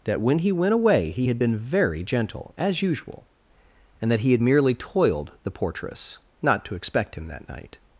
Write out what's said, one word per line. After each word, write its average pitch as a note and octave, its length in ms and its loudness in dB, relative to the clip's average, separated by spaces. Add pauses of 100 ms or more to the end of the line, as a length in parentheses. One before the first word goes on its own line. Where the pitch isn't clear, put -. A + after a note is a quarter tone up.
That G2 160 0
when C3+ 180 2
he F#3+ 120 0
went F#3 220 2
away F#3+ 380 2
he B2+ 180 0
had A#2+ 120 0
been A#2 200 2
very A2+ 460 -2
gentle, - 540 -4
as F#3 240 -2
usual, - 460 -4 (720)
and A2+ 120 0
that A2+ 80 2
he B2+ 120 2
had A#2 120 4
merely C3 320 4
toiled A2 580 0 (120)
the F#2+ 80 -4
portress - 680 -8 (240)
not A#2+ 240 2
to G2+ 100 -8
expect - 400 -4
him D#2+ 120 -10
that C#2+ 200 -14
night. - 300 -16 (220)